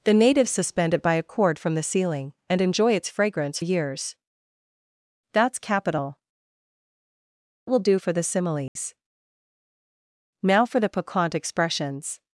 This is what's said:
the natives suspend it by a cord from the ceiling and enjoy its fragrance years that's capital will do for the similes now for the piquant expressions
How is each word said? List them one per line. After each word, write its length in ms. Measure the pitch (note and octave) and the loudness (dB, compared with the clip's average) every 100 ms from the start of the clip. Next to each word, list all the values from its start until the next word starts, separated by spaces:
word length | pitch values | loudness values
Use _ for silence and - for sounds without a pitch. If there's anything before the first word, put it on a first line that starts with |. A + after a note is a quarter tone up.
the 100 | - | 4
natives 340 | G#3+ A#3 C#4+ A#3+ | 6 6 4 2
suspend 460 | - F3+ - E3+ | 0 -2 -2 0
it 80 | E3 | 2
by 100 | E3+ | 2
a 100 | E3 | 0
cord 360 | - - F#3+ D#3 | -2 0 0 0
from 160 | F3 | -2
the 80 | D#3 | -2
ceiling 500 | D#3 F#3+ F3+ D3 C3+ _ _ | -2 -2 0 -4 -8 _ _
and 100 | F#3 | 0
enjoy 340 | F#3 F3+ A3+ | 0 2 2
its 160 | G3 - | 2 -2
fragrance 500 | - G#3 F#3 D3 - | -2 -2 0 -4 -4
years 560 | E3+ F3+ C#3+ C3+ - - _ _ _ _ _ _ _ _ _ _ _ | -2 -2 -2 -6 -12 -14 _ _ _ _ _ _ _ _ _ _ _
that's 260 | G#3+ B3 - | 0 0 -2
capital 600 | - G3+ F3+ D#3 C#3 - _ _ _ _ _ _ _ _ _ _ _ _ _ _ - | -4 -2 -2 -4 -6 -10 _ _ _ _ _ _ _ _ _ _ _ _ _ _ -2
will 100 | B3 | 0
do 200 | G3 | 2
for 180 | F#3+ - | 2 0
the 80 | E3+ | -2
similes 720 | E3+ F#3+ F3+ D3+ C3+ - - _ _ _ _ _ _ _ _ _ _ _ _ _ _ _ | -2 -4 -2 -4 -6 -10 -12 _ _ _ _ _ _ _ _ _ _ _ _ _ _ _
now 200 | F#3+ G3 A#3+ | 2 2 4
for 120 | B3 | 0
the 100 | G#3 | 0
piquant 440 | - - F#3+ E3+ | -2 -4 -2 -2
expressions 880 | D#3 - - E3+ - C#3+ C#3 - - _ _ | -2 -4 -2 -2 -2 -6 -8 -10 -14 _ _